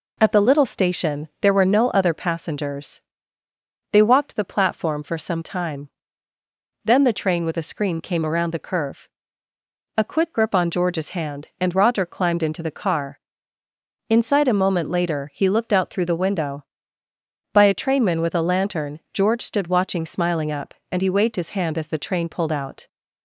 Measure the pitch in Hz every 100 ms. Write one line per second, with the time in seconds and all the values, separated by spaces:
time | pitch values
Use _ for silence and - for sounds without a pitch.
0 | _ _ 214 214 208 302 262 - 180 180
1 | 160 147 151 _ 202 196 190 202 240 196
2 | 180 160 180 170 - 147 143 143 - -
3 | _ _ _ _ _ _ _ _ _ 208
4 | 214 262 285 - 196 - 190 - 165 151
5 | 147 160 - 165 160 185 170 143 147 _
6 | _ _ _ _ _ _ _ _ - 262
7 | 269 - 196 175 165 165 160 - 202 165
8 | - 170 156 165 170 156 - 180 139 -
9 | - _ _ _ _ _ _ _ _ -
10 | 220 - 339 - 220 185 175 175 180 170
11 | 156 180 156 143 - _ 180 175 214 233
12 | 180 - 175 170 156 156 160 - 202 160
13 | 139 - _ _ _ _ _ _ _ _
14 | _ 226 226 285 277 208 190 185 147 180
15 | 175 147 143 - 190 214 226 196 - -
16 | 175 170 190 185 143 139 _ _ _ _
17 | _ _ _ _ _ 202 208 196 - 277
18 | 214 165 165 170 165 185 196 170 143 147
19 | _ - 202 233 - 208 165 180 185 170
20 | 165 - 175 165 151 147 143 - _ 180
21 | 190 190 226 214 - 196 170 151 160 151
22 | - 180 165 - 160 147 139 - - _
23 | _ _